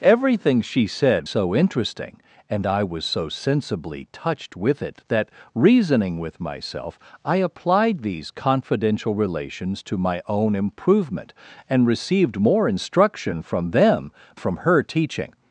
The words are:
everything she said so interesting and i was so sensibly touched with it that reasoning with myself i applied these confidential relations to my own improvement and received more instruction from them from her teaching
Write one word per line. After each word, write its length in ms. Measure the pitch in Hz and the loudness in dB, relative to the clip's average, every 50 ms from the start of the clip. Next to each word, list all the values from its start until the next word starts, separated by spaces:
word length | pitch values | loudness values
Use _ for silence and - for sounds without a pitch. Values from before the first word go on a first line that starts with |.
everything 600 | - 180 214 240 262 269 247 208 - 156 127 120 104 | 6 6 4 6 4 2 2 2 2 2 2 2 0
she 240 | - - 131 113 | 0 0 0 0
said 420 | 95 - - 147 131 110 85 73 | 0 0 0 2 2 2 2 -2
so 320 | - - 117 98 87 92 | -2 -2 -2 0 2 2
interesting 640 | 127 180 185 - 131 104 - - - - - - _ _ _ _ _ _ _ | 2 2 2 2 -2 -4 -4 -6 -10 -14 -14 -14 _ _ _ _ _ _ _
and 180 | 110 101 92 | -6 -2 0
i 160 | 98 95 101 104 | 0 0 0 -2
was 220 | 90 85 80 - | -2 -4 -8 -6
so 240 | - - 104 82 76 | -6 -6 -4 -6 -6
sensibly 800 | - - - 139 139 151 - - 107 85 78 85 73 71 67 _ | -8 -6 -2 -2 -2 -2 -2 -4 -8 -8 -6 -10 -10 -12 -14 _
touched 460 | - - - 165 156 - - - - | -18 -6 -4 -4 -4 -4 -10 -18 -10
with 260 | 92 92 123 143 - - | -2 0 0 0 0 -4
it 200 | 76 - - _ | -10 -10 -14 _
that 220 | _ 117 110 104 _ _ - - - _ | _ -2 -2 -2 _ _ -20 -20 -8 _
reasoning 640 | 113 131 202 247 254 214 160 139 117 101 92 85 82 | 2 4 6 6 4 4 2 2 2 2 0 -2 -4
with 220 | 82 80 - _ | -6 -8 -8 _
myself 580 | 90 78 71 69 - - - 69 62 82 - _ - - - - _ | -8 -8 -8 -10 -12 -10 -10 -10 -10 -10 -14 _ -20 -20 -20 -10 _
i 140 | 143 165 | -2 0
applied 640 | 190 190 170 _ - - 175 180 202 220 226 214 151 | 0 -2 -4 _ -6 -2 0 2 2 2 0 -2 -2
these 280 | 110 104 90 82 - - | -4 -4 -4 -4 -8 -12
confidential 840 | _ - - 135 131 135 - - 131 107 107 107 107 104 - 117 104 | _ -2 0 0 0 0 0 -2 -2 0 2 0 0 0 -2 -4 -2
relations 680 | 104 107 95 85 76 71 71 - - 92 92 98 - - | 0 -2 -2 -2 -4 -6 -8 -10 -8 -6 -6 -6 -6 -6
to 140 | - 110 | -6 -4
my 240 | 92 90 92 90 87 - | -2 0 -2 -2 -4 -4
own 300 | - 104 101 110 110 104 | -4 -2 0 0 0 0
improvement 760 | 98 101 101 _ - - 175 196 220 185 131 95 69 - - - _ - - - - - _ | 0 -2 -4 _ -2 2 2 2 2 2 -2 -6 -10 -10 -12 -20 _ -20 -20 -20 -20 -6 _
and 180 | 135 127 123 | 2 4 4
received 500 | 117 117 - - - 185 196 180 131 101 | 4 2 0 0 0 2 2 2 2 2
more 300 | 98 104 117 185 220 202 | 2 2 4 4 4 2
instruction 760 | 131 98 90 - - - 170 196 214 - - - 104 85 82 | 0 -2 -2 -6 -2 4 4 4 4 2 -4 -6 -6 -6 -6
from 300 | 80 - - 90 87 87 | -6 -4 -4 -4 -2 0
them 400 | 85 127 196 226 165 87 67 - _ _ - _ _ | 2 4 4 4 4 0 -4 -12 _ _ -20 _ _
from 220 | - - 104 - | -6 -4 -4 -4
her 260 | - - 165 180 151 - | -2 0 2 2 2 2
teaching 500 | - - 160 160 143 - - 76 - _ _ _ _ | 0 -2 -2 -2 -2 -4 -8 -8 -8 _ _ _ _